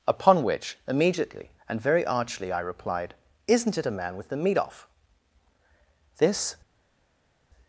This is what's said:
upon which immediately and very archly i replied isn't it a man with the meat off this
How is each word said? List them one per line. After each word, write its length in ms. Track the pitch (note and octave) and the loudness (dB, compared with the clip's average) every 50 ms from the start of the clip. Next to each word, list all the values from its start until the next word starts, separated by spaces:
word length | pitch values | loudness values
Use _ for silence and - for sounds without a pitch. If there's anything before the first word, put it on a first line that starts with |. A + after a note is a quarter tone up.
| _ | _
upon 340 | - B2 - - F#3+ F#3+ E3+ | 0 -2 4 6 6 6 6
which 380 | C3 G2 D#2+ - - - - _ _ | 4 0 0 -2 -4 -12 -14 _ _
immediately 640 | - C3 C#3 D#3+ F3+ F3 C#3+ - - - - - - - _ _ - | -2 0 2 2 2 2 0 -4 -4 -6 -16 -16 -18 -20 _ _ -8
and 100 | A2 A2 | -8 -4
very 240 | G#2+ C3+ D#3+ F3 - | 0 2 2 2 2
archly 440 | - B2 B2 A#2+ A#2+ - - F#2+ F#2 | 0 -2 -2 -2 -4 -8 -8 -6 -4
i 80 | F2+ F2 | -4 -4
replied 520 | F2 F2+ F2+ - - G#2 F2+ F2 F2 - - _ _ _ _ _ _ | -4 -6 -8 -8 -6 -6 -4 -4 -6 -8 -12 _ _ _ _ _ _
isn't 320 | - A3+ A#3 A#3 A3+ - | 2 2 2 2 -2 -2
it 80 | E3 D3+ | -2 -4
a 60 | C3 | -4
man 260 | G#2 F#2+ F2 F2+ F#2 | -4 -4 -6 -6 -8
with 120 | F#2+ - - | -10 -10 -8
the 80 | C3+ | -6
meat 200 | C#3+ E3 F#3+ - | -2 0 2 2
off 320 | - C#2+ C2 - - - _ _ _ _ _ _ _ _ _ _ _ _ _ _ _ _ _ _ _ _ _ _ _ _ _ _ | 2 -2 -2 -8 -20 -20 _ _ _ _ _ _ _ _ _ _ _ _ _ _ _ _ _ _ _ _ _ _ _ _ _ _
this 380 | - D3 F3+ G#3 - - - - - - _ _ _ _ _ _ _ _ _ _ _ _ _ _ _ _ _ - _ A1 | 2 2 2 2 -2 -6 -8 -8 -12 -20 _ _ _ _ _ _ _ _ _ _ _ _ _ _ _ _ _ -20 _ _